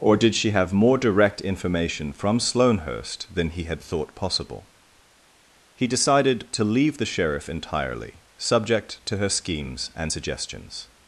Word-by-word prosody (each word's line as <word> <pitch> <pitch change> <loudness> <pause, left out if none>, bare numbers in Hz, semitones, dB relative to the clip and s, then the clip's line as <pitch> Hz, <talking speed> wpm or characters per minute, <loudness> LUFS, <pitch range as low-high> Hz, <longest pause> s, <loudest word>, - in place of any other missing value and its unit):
Or 105 -1 +6
did 115 0 +5
she 110 +1 +2
have 95 -3 +1
more 115 +7 +6
direct 105 -4 +3
information 85 -5 -3
from 100 - 0
Sloanehurst 120 - +1
than 85 -2 -1
he 85 0 -7
had 80 -3 -7
thought - - -6
possible? - - -4 1.1
He 130 - 0
decided 130 +1 +3
to 110 - +1
leave 135 +8 +2
the 115 - -2
sheriff - - -2
entirely 65 -3 -6 0.2
subject - - 0
to - - -3
her 100 0 -1
schemes 75 -9 -3
and 80 -1 -4
suggestions. 80 0 -6
100 Hz, 145 wpm, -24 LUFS, 85-120 Hz, 1.1 s, Or